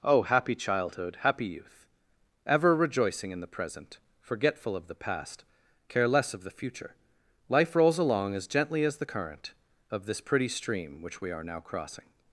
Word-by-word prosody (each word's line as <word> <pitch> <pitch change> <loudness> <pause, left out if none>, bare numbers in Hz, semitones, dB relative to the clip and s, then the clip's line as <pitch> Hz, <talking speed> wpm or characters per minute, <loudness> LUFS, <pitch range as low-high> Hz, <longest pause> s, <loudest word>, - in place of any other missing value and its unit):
Oh, 145 -1 +6
happy 125 -1 +3
childhood, 90 -4 -3
happy - - +2
youth! - - -12 0.6
Ever 165 +4 +7
rejoicing 145 - +1
in 90 -1 -8
the 85 0 -12
present, - - -9 0.2
forgetful - - -1
of - - -9
the - - -11
past, - - -7 0.5
care 120 -1 +4
less 140 +1 +3
of - - -10
the 95 - -11
future, - - -10 0.5
life 160 +6 +4
rolls 165 +1 +7
along 105 - +2
as 95 -1 -5
gently 150 +6 +1
as 150 -1 +1
the 150 - -4
current 80 - -8 0.4
of 105 -3 -5
this 110 0 -4
pretty 135 -3 +2
stream 85 -11 -5
which 85 - -11
we 90 -2 -5
are 80 -1 -8
now 85 0 -8
crossing. 80 - -9
115 Hz, 175 wpm, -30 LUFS, 90-145 Hz, 0.6 s, Ever